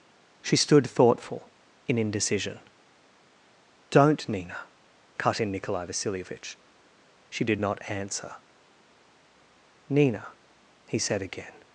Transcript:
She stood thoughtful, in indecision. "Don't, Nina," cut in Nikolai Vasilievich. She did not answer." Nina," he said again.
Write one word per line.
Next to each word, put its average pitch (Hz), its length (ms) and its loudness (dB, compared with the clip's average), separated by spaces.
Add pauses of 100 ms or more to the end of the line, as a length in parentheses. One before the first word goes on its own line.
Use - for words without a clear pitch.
(420)
She - 140 0
stood 139 340 6
thoughtful, - 600 2 (340)
in 117 140 0
indecision. 104 600 -2 (1300)
"Don't, 147 360 6
Nina," 92 420 -8 (480)
cut 117 240 0
in 107 100 0
Nikolai 95 360 -6
Vasilievich. - 720 -8 (720)
She - 160 -4
did 107 160 0
not 101 320 -4
answer." 98 460 -8 (1500)
Nina," 139 460 2 (520)
he 120 120 -4
said 104 240 -2
again. - 420 -14 (100)